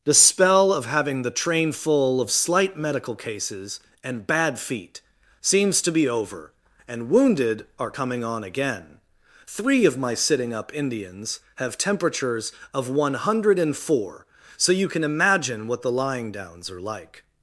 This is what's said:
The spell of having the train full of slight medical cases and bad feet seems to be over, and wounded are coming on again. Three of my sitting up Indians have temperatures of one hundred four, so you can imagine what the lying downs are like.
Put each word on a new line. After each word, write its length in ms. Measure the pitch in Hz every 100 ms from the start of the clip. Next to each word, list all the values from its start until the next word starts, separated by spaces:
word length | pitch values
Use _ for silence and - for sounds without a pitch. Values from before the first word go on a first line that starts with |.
The 100 | -
spell 580 | 147 - - 185 190 190
of 140 | 175 120
having 340 | 147 143 135
the 80 | 123
train 440 | - 175 165 160
full 480 | - 156 147 131 127
of 100 | 113
slight 440 | - - 175 190
medical 380 | 160 151 139 -
cases 680 | 110 120 104 - 101 98 - _ _
and 220 | 131 120
bad 320 | 98 156 160 120
feet 440 | - 123 85 - _ _ _ _
seems 380 | - 190 202 -
to 80 | 180
be 180 | 160 139
over, 440 | 120 98 87 76 _ _ _ -
and 240 | 120 117
wounded 540 | 208 269 170 117 110 - -
are 140 | 117
coming 340 | - 127 123
on 220 | 117 113
again. 540 | 98 87 139 104 76 - _ _ _ _
Three 400 | - - 233 269
of 120 | 185 127
my 180 | 123
sitting 380 | 113 - 139 120
up 200 | 110 -
Indians 680 | 147 139 113 92 92 110 - _ -
have 200 | 127 -
temperatures 760 | 196 202 170 - 131 113 107 - -
of 160 | 139 123
one 260 | 139 143
hundred 600 | 131 165 220 208 185 160
four, 500 | 139 - 139 95 73 _ _ - -
so 140 | -
you 160 | 185 196
can 160 | 165
imagine 640 | 151 151 190 196 127 110 110
what 140 | 120
the 100 | 127
lying 400 | 123 135 127 113
downs 400 | 101 90 85 87
are 100 | 90
like. 440 | 98 104 82 - _ _